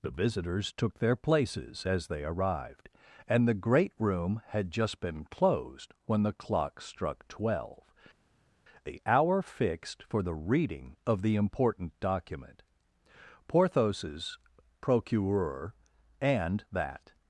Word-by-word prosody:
The - - -6
visitors 95 -4 -1
took 115 -5 -3
their 120 +1 +4
places 150 -8 0
as 95 -3 0
they 75 - -5
arrived, 85 -2 -3 0.4
and 120 0 +5
the 120 - +5
great 120 - +4
room 100 0 0
had 100 -5 -3
just 105 +1 -1
been 80 -3 -6
closed 65 +1 0
when 105 -2 +2
the 105 0 +1
clock - - -2
struck - - -6
twelve, - - -4 0.9
the - - -10
hour 185 +5 +5
fixed - - -4
for 105 - -1
the 85 -2 -3
reading 80 - -1
of 110 -5 +2
the 110 +1 +3
important 105 - 0
document. 95 -9 -4 0.8
Porthos's 175 - +2 0.4
procureur 100 - +1 0.5
and 110 -8 +2
that - - -5
105 Hz, 120 wpm, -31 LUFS, 90-120 Hz, 0.9 s, and